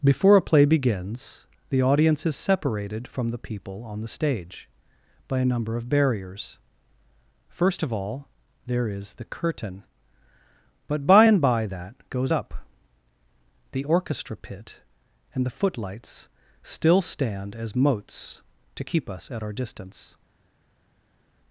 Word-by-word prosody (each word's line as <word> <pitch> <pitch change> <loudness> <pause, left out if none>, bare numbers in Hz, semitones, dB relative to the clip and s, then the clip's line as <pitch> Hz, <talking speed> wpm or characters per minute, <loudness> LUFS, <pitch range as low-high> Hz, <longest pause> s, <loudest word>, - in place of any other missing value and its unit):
Before 165 +9 +7
a 195 - +8
play 145 -4 +6
begins 125 - -1 0.2
the 130 -1 +2
audience 150 +4 +4
is 160 -3 +1
separated 115 - 0
from 120 -3 -3
the 120 - -4
people 100 -2 -10
on 105 0 -7
the 115 - -6
stage 115 - -3 0.6
by 130 - -1
a 130 - +1
number 120 -2 0
of 120 +1 -7
barriers. 110 -10 0 0.9
First 185 - 0
of 135 -7 -2
all, 110 +7 -5 0.4
there 120 -2 -1
is 100 0 -7
the 120 - -11
curtain, 110 - -5 1.0
but 145 -1 -3
by 205 +7 +10
and 215 -5 +6
by 120 -5 +3
that 95 +2 -10
goes 130 +1 -1
up. - - -1 1.2
The 135 +1 -3
orchestra 155 - -1
pit 100 +2 -13 0.6
and 130 -1 -1
the 125 - -6
footlights 115 - -4 0.3
still 170 +4 +4
stand 100 - -2
as 115 -2 -6
moats 125 -5 -1 0.3
to - - -6
keep 160 -9 -2
us 95 +2 -9
at 115 -3 -6
our 105 - -5
distance. 105 -5 -7
125 Hz, 135 wpm, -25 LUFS, 105-145 Hz, 1.2 s, by